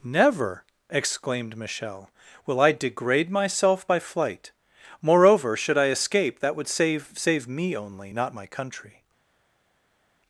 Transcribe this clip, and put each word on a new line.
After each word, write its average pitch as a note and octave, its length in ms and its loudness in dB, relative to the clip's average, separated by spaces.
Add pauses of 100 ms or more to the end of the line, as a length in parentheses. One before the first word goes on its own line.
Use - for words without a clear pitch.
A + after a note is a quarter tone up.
"Never," C#3 600 0 (260)
exclaimed B2 640 -4
Michel, G#2 540 -10 (380)
"will B2+ 120 0
I D3+ 120 8
degrade C#3 580 -2
myself F#3+ 580 0
by F3 140 0
flight. - 540 -6 (480)
Moreover, E3+ 560 6
should D3 200 0
I C#3 120 2
escape, C#3 500 -2
that C#3+ 160 -2
would D3+ 140 -8
save D#3+ 500 -2
save D3 300 0
me D#3+ 260 -6
only, G2+ 380 -12
not B2 240 -4
my G#2 120 -14
country. - 600 -14 (1200)